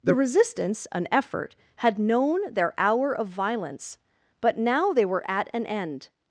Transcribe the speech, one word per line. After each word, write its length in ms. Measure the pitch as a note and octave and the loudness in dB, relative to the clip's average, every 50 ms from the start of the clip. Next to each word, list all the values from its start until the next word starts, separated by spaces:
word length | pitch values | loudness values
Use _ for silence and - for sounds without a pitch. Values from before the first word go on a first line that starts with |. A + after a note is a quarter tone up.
| - | 4
The 120 | C4 C4+ | 4 4
resistance, 720 | B3+ C4+ B3+ B3 F#4+ A#4 - - - F3+ F3+ G#3+ - - - | 4 2 2 4 4 4 4 2 -4 -2 -2 -4 -6 -8 -8
an 160 | - F3 F3 - | -6 -4 -2 2
effort, 440 | - C4 - - - - - - _ _ _ _ _ | 2 0 2 0 -6 -6 -6 -8 _ _ _ _ _
had 220 | - - A#3+ G3+ G#3 | 0 0 0 2 2
known 540 | G#3 G#3+ A#3 B3 C4+ D4 D#4+ F#4 G#4 - - | 0 2 2 2 2 2 0 0 -2 -4 -2
their 200 | G3 F3 E3+ - | 0 0 0 0
hour 360 | - F#3 G3+ A3 B3 C4+ C#4+ B3+ | 0 2 2 2 2 0 0 -2
of 140 | - A3+ | -4 -6
violence; 720 | F#3+ F3+ G3 F#3+ G#3 A#3+ A3+ F3+ D3 C#3+ - - - - _ _ _ _ _ _ _ _ _ | -6 -4 -4 -2 -2 -2 -4 -6 -8 -10 -12 -14 -18 -18 _ _ _ _ _ _ _ _ _
but 180 | - A#3 - | 0 0 2
now 360 | A3+ A3+ A#3+ B3 D4 F4+ G4+ E4 | 2 0 2 2 2 2 2 2
they 120 | B3+ G#3 | 2 2
were 180 | F#3 F#3+ F3+ - - | 2 0 -4 -2 -2
at 200 | F#3+ G3 - - - | -4 -4 -4 -4 -4
an 120 | A#3 A3+ | -6 -4
end. 440 | - G#3+ G#3+ F#3 D#3+ D3 C3+ - _ _ _ _ _ | -4 -4 -6 -4 -6 -8 -10 -12 _ _ _ _ _